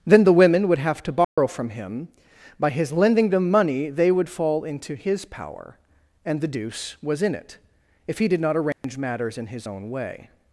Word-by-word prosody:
Then 215 +1 +9
the 190 -2 +8
women 180 +2 +6
would 170 -4 +3
have 155 +1 -3
to - - -5
borrow 175 -5 +2
from 120 -2 -7
him. 115 - -10 0.5
By 150 - +2
his 150 +1 -3
lending 215 +6 +4
them 185 -2 +1
money, 155 -8 +2
they 170 +5 +3
would 180 -2 +1
fall 160 -3 -2
into 145 -1 -9
his 195 +5 -4
power, - - -15 0.5
and 155 -1 -4
the 165 - -1
deuce 115 -7 -8
was 150 +2 -4
in 210 - +1
it - - -13 0.5
if - - -6
he 220 - +2
did 180 -4 0
not 155 0 0
arrange 145 -4 -4
matters 120 -4 -5
in 115 -2 -9
his 115 -1 -12
own 105 +1 -11
way. 130 -1 -9
155 Hz, 205 wpm, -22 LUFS, 130-180 Hz, 0.5 s, Then